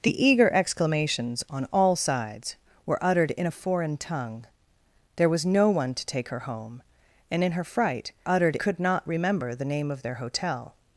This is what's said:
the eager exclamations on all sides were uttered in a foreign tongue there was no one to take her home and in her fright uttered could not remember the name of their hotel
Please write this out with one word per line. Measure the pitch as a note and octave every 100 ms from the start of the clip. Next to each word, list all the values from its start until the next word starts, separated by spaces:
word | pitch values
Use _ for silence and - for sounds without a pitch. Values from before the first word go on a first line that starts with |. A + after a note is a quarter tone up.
the | - -
eager | C4 B3 A3+
exclamations | F#3+ F#3 - D#3+ D#3 D3+ - A#2+ A#2+ -
on | C#3 C3+
all | G3 F#3+
sides | F3+ - C3 G#2+ G#2+ - - _ _ -
were | D3+
uttered | F3+ F3+ D#3
in | -
a | E3+
foreign | - F#3 F3+ D#3+ D3
tongue | - D#3 A#2 A2+ A#2 _ _ _ _ _ _ -
there | E3+
was | E3
no | E3+ G3 G#3
one | F3+ C3
to | B2+
take | - C3+ A#2+
her | A#2+
home | C3+ A2+ A2 B2 _ _ _ _ _
and | E3+
in | F3+
her | E3+
fright | E3+ - G#3+ B2 - _ -
uttered | F#3 E3+
could | - G3+ F3+
not | F3+ F#3 -
remember | E3 F3+ G3+ B2
the | B2
name | C#3 D3 D3
of | C#3
their | B2
hotel | B2 B2 - F3+ B2+ - _ _